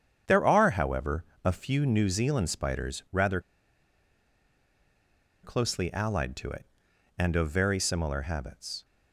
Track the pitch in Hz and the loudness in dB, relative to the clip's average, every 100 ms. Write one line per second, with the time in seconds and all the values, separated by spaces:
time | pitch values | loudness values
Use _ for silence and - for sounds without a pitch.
0 | _ _ - 196 120 190 220 95 69 65 | _ _ 2 4 6 6 4 2 0 -2
1 | 69 78 - _ 92 90 - 139 143 107 | -2 -4 -6 _ -2 -2 -2 0 2 2
2 | 101 92 123 143 80 - 73 65 67 - | 2 0 0 0 -2 -2 -4 -4 -6 -8
3 | _ 92 101 92 - _ _ _ _ _ | _ 0 0 0 -6 _ _ _ _ _
4 | _ _ _ _ _ _ _ _ _ _ | _ _ _ _ _ _ _ _ _ _
5 | _ _ _ _ - - - - 87 95 | _ _ _ _ -6 -2 -2 -2 -4 -2
6 | 107 98 64 65 - - - _ _ _ | -2 -2 -2 -4 -10 -10 -14 _ _ _
7 | _ - 87 85 80 87 98 98 - 85 | _ -2 0 2 2 2 2 2 -2 -2
8 | 78 69 73 78 65 - - - _ _ | -2 -4 -4 -6 -8 -14 -14 -14 _ _
9 | _ | _